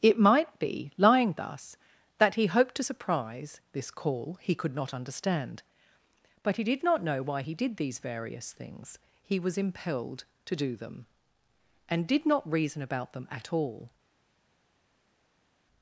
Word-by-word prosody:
It 220 Hz, 0 st, +8 dB
might 230 Hz, +10 st, +7 dB
be, 145 Hz, -, -4 dB
lying 215 Hz, +1 st, +8 dB
thus, -, -, -10 dB, 0.4 s
that 215 Hz, -2 st, +7 dB
he 225 Hz, -1 st, +3 dB
hoped 250 Hz, +6 st, +4 dB
to 270 Hz, -, -1 dB
surprise 150 Hz, -, -3 dB
this 135 Hz, -3 st, -6 dB
call 150 Hz, +4 st, -4 dB
he 180 Hz, -, 0 dB
could 160 Hz, -5 st, -4 dB
not 135 Hz, -2 st, -4 dB
understand. 140 Hz, +4 st, -3 dB, 0.8 s
But 205 Hz, -2 st, +1 dB
he 230 Hz, -, -1 dB
did 255 Hz, +5 st, 0 dB
not 345 Hz, -2 st, +4 dB
know 145 Hz, -5 st, -1 dB
why 140 Hz, 0 st, -3 dB
he 155 Hz, +4 st, -7 dB
did 245 Hz, -1 st, -2 dB
these 135 Hz, -5 st, -4 dB
various 115 Hz, -1 st, -7 dB
things. -, -, -14 dB, 0.2 s
He 195 Hz, 0 st, -1 dB
was 185 Hz, 0 st, -2 dB
impelled 165 Hz, -10 st, -4 dB, 0.2 s
to 185 Hz, -, -3 dB
do 135 Hz, -5 st, -2 dB
them, -, -, -13 dB, 0.8 s
and 170 Hz, 0 st, -1 dB
did 295 Hz, +3 st, +2 dB
not 285 Hz, -, +3 dB
reason 155 Hz, -2 st, 0 dB
about 130 Hz, -1 st, -5 dB
them 130 Hz, -1 st, -11 dB
at 130 Hz, +4 st, -10 dB
all. 135 Hz, -7 st, -3 dB
165 Hz, 155 wpm, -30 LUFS, 135-215 Hz, 0.8 s, It